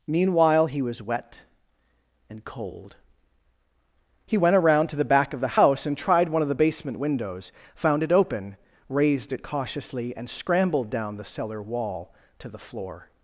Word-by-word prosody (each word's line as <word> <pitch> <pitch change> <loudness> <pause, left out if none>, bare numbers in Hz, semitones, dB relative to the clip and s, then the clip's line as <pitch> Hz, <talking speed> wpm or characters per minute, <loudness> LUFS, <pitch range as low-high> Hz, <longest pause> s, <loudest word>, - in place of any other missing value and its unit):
Meanwhile, 160 -1 +4
he 145 -2 -4
was 120 -2 -5
wet 120 +3 -7 0.9
and 110 0 -15
cold. - - -12 1.3
He 215 - 0
went 175 0 +5
around 160 -4 +5
to 155 - -10
the 150 0 0
back 140 +1 +3
of 135 - -7
the 125 -4 0
house 140 +2 +5
and 145 -1 -2
tried 175 +3 +3
one 160 0 +1
of 145 - -2
the 140 - 0
basement 150 -2 0
windows, 120 -10 -4 0.2
found 155 -1 +1
it 160 +2 -1
open, 105 - +1 0.3
raised 140 -1 +1
it 130 - -6
cautiously, 130 -3 -6
and 120 +2 -10
scrambled 175 - 0
down 105 -4 -5
the 105 - -12
cellar 110 +1 -7
wall 105 -5 -6 0.3
to - - -13
the - - -15
floor. - - -12
140 Hz, 170 wpm, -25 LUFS, 120-160 Hz, 1.3 s, went